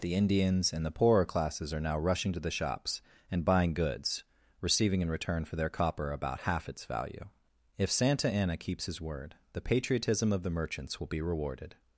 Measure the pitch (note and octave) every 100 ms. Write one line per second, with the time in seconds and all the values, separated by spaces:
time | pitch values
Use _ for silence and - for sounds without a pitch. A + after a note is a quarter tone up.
0 | F2 F2+ G2+ G2 F#2+ F#2 F2+ D#2+ D#2 -
1 | A#2 A2 E2+ - D#2 - D2+ D#2 D#2 D#2
2 | E2+ F2+ G2 E2+ D#2+ - D2+ A#1 - -
3 | - - _ F2+ D#2 F#2 F2 D#2 D#2 A#1+
4 | - - - _ _ _ F2 - G#2+ F#2
5 | E2+ D#2+ - E2+ D#2+ D#2+ D#2 - E2 -
6 | D2 C#2+ C#2 C2 - E2+ - - - A#1
7 | C2 - G2+ _ _ _ _ - G2 -
8 | B2+ C#3+ C3+ G2+ F#2 E2 - F2 - E2
9 | D#2+ C#2+ D2 - _ F2+ - C3 - B2
10 | A#2 G#2+ A2 G2 F2+ E2+ D2+ - C2+ -
11 | D#2 D#2+ E2 D#2+ D2 C2+ D2+ - _